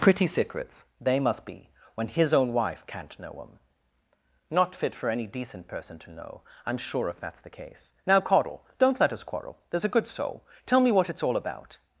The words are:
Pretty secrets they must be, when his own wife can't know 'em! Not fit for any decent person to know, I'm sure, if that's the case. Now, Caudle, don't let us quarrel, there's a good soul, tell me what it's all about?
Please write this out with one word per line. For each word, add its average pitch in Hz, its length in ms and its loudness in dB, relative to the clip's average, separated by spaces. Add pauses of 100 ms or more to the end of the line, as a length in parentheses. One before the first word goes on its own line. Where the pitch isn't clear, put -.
Pretty 190 240 6
secrets - 600 -4 (140)
they 127 200 0
must 127 260 -2
be, - 240 -16 (240)
when 110 140 -4
his 156 260 2
own 131 200 2
wife 101 340 -2
can't 82 320 -12
know 85 200 -12
'em! 52 200 -18 (920)
Not 180 240 2
fit - 220 -4
for 120 160 -2
any 113 160 -2
decent 113 400 -10
person 82 320 -12
to - 100 -20
know, 82 320 -14 (240)
I'm 123 140 -4
sure, 120 280 -4
if 87 120 -6
that's 85 200 -12
the - 120 -18
case. - 420 -16 (140)
Now, 196 120 6
Caudle, 160 440 2 (160)
don't 262 200 4
let 151 140 4
us 107 100 -8
quarrel, - 360 -8 (100)
there's 170 160 -2
a 202 40 0
good - 180 2
soul, - 360 -6 (220)
tell 262 140 4
me 254 120 4
what 190 160 4
it's - 140 -8
all 123 160 0
about? 71 400 -8 (240)